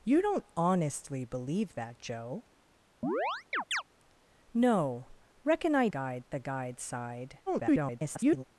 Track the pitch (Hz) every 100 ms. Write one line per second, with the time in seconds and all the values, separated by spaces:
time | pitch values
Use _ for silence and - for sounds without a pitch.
0 | - 302 415 349 - - 170 185 151 -
1 | - 139 123 127 127 180 202 - 113 117
2 | - 117 117 180 - _ _ _ _ _
3 | - 440 880 932 - - - - - _
4 | _ _ _ _ - 233 247 208 143 123
5 | 123 - _ _ 294 320 339 285 233 143
6 | 131 127 - 143 127 135 127 123 - 123
7 | 120 120 131 - 381 359 - 269 139 120
8 | - - 269 294 262